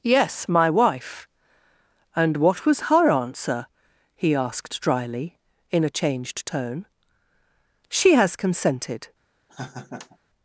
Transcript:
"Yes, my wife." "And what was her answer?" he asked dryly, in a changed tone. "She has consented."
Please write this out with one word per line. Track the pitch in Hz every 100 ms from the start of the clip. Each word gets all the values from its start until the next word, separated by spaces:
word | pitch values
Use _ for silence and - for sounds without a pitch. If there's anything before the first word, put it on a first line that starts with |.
"Yes, | 233 262 196 - -
my | 170 165
wife." | 170 233 131 - - - _ _ _ _ _ _ _ _
"And | - 165 151
what | 160 185
was | 302 285 -
her | 320 320
answer?" | 143 123 - - 120 - _ _ _ _
he | _ 165
asked | 143 123 - - -
dryly, | 175 127 120 120 160 _ _ _ _
in | 175
a | 156
changed | - 156 127 127 -
tone. | - 151 120 135 202 _ _ _ _ _ _ _ _ _ _
"She | - 381
has | 285 190
consented." | - 185 170 170 131 - 110 - _ _ _ _ - - 123 - 127 - _ _ _